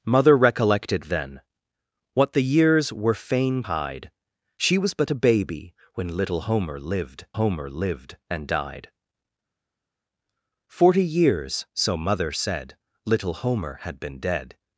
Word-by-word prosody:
Mother 135 +6 +7
recollected 110 -6 +3
then 70 -7 -5 0.7
What 140 +2 +3
the 140 - +3
years 155 +2 +4
were 110 +1 0
fain 130 +4 -1
hide 70 - -6 0.4
She 185 - +3
was 195 -1 0
but 150 -1 -1
a 150 - 0
baby 100 - +1 0.2
when 85 -2 -6
Little 90 -4 -2
Homer 95 -10 -2
lived 80 -4 -6
Homer 95 -10 -2
lived 80 -4 -6
and 80 -5 -6
died; - - -4 1.8
Forty 185 +2 +5
years, 165 - +1
so 90 - +1
mother 80 - -2
said, - - -4 0.3
Little 105 -6 0
Homer 105 - -4
had - - -10
been 70 -2 -10
dead. - - -4
105 Hz, 130 wpm, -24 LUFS, 80-130 Hz, 1.8 s, Mother